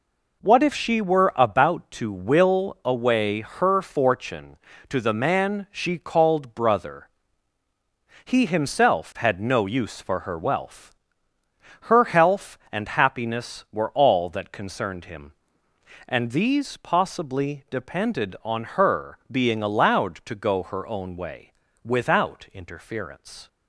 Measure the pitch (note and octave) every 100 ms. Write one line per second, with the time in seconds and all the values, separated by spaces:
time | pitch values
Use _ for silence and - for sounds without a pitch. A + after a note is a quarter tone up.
0 | _ _ _ _ E3+ A#3+ G3+ - - A3+
1 | F#3+ F#3 F#3+ - A#2+ A2+ D3+ E3+ _ -
2 | A2+ F#2+ F#2 D3+ F#3 F#3+ G3 - B2 B2+
3 | A#2+ A2+ G#2 G#2+ G#2+ - F#3 F#3+ F3+ -
4 | B2+ B2+ - E2 C#2+ C#2+ _ - - C3+
5 | A2 G#2+ C#3+ F#3+ G3 G3+ G3 - E3+ F3
6 | - E3 D#3+ D#3 C3+ A2+ A#2 G2+ D#2 C#2+
7 | - _ _ _ _ _ _ _ _ _
8 | _ - - B3+ G#3 E3+ C#3 - A#3 F#2
9 | - - A#2 F#2 A2+ B2+ G2 B2+ G#2 -
10 | - F#2 G2 E2 G#2+ A2 C2+ - - _
11 | _ _ _ _ _ _ - - - A#3
12 | A#3 E3+ E3 G3 - - _ G#2+ G#2 -
13 | C3+ - A#2 A#2+ - - - G#2 A2 C3+
14 | C#3 F#2+ F2 F#2+ F2 - G2 - G#2 F2+
15 | E2+ D#2+ C#2+ _ _ _ _ _ _ -
16 | - B2 A#2+ C3 A3+ C#4+ C4+ - - E3+
17 | F#3 - D3+ C3+ C#3+ C#3+ _ C3 - E3+
18 | A3+ F#3 G2+ - A2 A2+ A2+ - F#3+ E2+
19 | C#2 - _ B2+ B2 A2 G#2+ G#2+ F3 A#3
20 | G2+ D#2+ - G#2+ G#2+ F#2+ F2+ F#2+ F#2+ G#2+
21 | F#2 F2 E2+ B1+ - _ _ _ A2+ B2
22 | A#2+ F#3+ A2+ - - G2 F2 E2+ - A2+
23 | E2 C#2+ - - - _